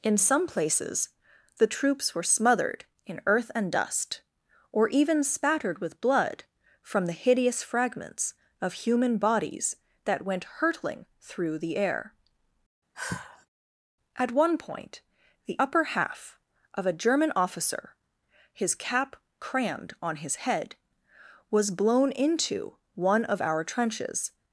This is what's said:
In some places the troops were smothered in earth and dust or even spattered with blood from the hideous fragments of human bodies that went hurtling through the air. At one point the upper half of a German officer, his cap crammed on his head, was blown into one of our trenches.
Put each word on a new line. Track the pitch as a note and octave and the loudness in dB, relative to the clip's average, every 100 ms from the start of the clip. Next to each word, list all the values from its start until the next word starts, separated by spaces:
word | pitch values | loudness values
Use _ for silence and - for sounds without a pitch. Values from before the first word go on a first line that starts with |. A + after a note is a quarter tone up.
In | A3 G#3 | 2 2
some | - E3 F#4 | 4 2 0
places | - D#3 - - - - _ _ - _ - | -2 0 0 -2 -4 -6 _ _ -20 _ 2
the | A3 | 2
troops | - C#4 C#4 - | 4 2 2 -2
were | E3+ | -2
smothered | F3 - A3+ A3 - - - _ | 0 4 4 4 2 -6 -14 _
in | - E3+ | -12 -4
earth | - A3 A#3+ | 4 4 2
and | A#3 F#3+ | -2 0
dust | - - - - - _ _ _ _ _ | 0 0 -4 -6 -10 _ _ _ _ _
or | G#3+ A3 | 0 2
even | C#4 D4 D4+ | 4 4 2
spattered | C#4 - C#4 D#4 G3+ E3 | 0 0 0 0 -2 -4
with | E3 - | -8 -2
blood | A#3+ C4+ D#3 - - _ _ _ | 2 2 0 -4 -16 _ _ _
from | - G3+ F3 | -4 -2 0
the | E3 | 0
hideous | B3 B3+ B3 A#3+ | 4 4 4 0
fragments | - A#3+ B3 G#3 - - - - _ _ | -4 -2 -2 -4 -12 -6 -8 -8 _ _
of | F3+ | -6
human | - - A#3+ B3 A3 | -4 0 2 2 2
bodies | G#3 A3 D3+ - - - _ _ | 2 2 -2 -4 -6 -6 _ _
that | - F#3+ F#3+ | -4 -2 -2
went | F#3 | -6
hurtling | - - E4 D#4+ - - - _ | -6 -2 -2 -2 -8 -8 -18 _
through | - - E3+ D#3 | -14 -4 -2 -2
the | E3 D#3 | -4 0
air. | G3 - - _ _ _ _ _ _ _ _ - - - - - _ _ _ _ _ _ _ - | 0 -2 -6 _ _ _ _ _ _ _ _ -12 -8 -8 -10 -20 _ _ _ _ _ _ _ -4
At | B3 | 0
one | B3 E4 E4 | 2 2 0
point | - - - - _ _ _ _ - | -4 -12 -12 -20 _ _ _ _ -8
the | - | -2
upper | C4+ E4 D#4 | 0 0 0
half | G#3 - - - - _ _ _ | -2 -2 -6 -16 -20 _ _ _
of | - | -2
a | F3+ | -2
German | E3+ A3+ C#4 D#4 F#3 | 0 2 4 2 2
officer, | F3+ - - - - _ _ _ _ _ _ | 0 -2 -6 -6 -12 _ _ _ _ _ _
his | - G3 | -4 -4
cap | - - B3 C4+ - _ _ | -2 -2 -2 -2 -8 _ _
crammed | - C4 A3 C#3+ - - | -4 -2 -2 -4 -10 -8
on | E3+ D3+ | -6 -6
his | D#3+ - | -6 -4
head, | C4 F3+ - - _ _ _ - - - _ | -2 -2 -4 -14 _ _ _ -20 -20 -20 _
was | G#3+ G#3 | 2 2
blown | F3+ G#3 B3 C#4 | 2 4 4 4
into | - C#4+ D#4+ - G2 G1+ - _ | 2 2 2 0 -2 -6 -14 _
one | - F3+ A3 | -2 2 4
of | A3+ G3 | 2 -2
our | D#3+ D#3+ | 0 -2
trenches. | D#3+ - A#3 A3 - - - _ _ | -2 -2 -2 -2 -6 -6 -8 _ _